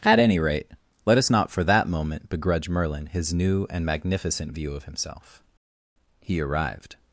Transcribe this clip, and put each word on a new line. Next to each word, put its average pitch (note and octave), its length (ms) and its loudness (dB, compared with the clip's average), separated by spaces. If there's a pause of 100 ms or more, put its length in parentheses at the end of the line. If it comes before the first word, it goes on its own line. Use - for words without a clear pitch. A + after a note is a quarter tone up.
At A2+ 160 6
any A2 200 6
rate, D2+ 280 0 (380)
let A#2 140 6
us C3 100 0
not A2 220 2
for F2+ 120 -2
that G2+ 240 4
moment D#2 400 -4
begrudge E2+ 400 -2
Merlin D#2+ 380 -2
his E2 280 -4
new F#2+ 360 0
and E2+ 160 -4
magnificent D#2+ 680 -4
view D2+ 200 -8
of C#2+ 120 -10
himself. - 580 -14 (760)
He F2 180 -2
arrived. D2 560 -4 (180)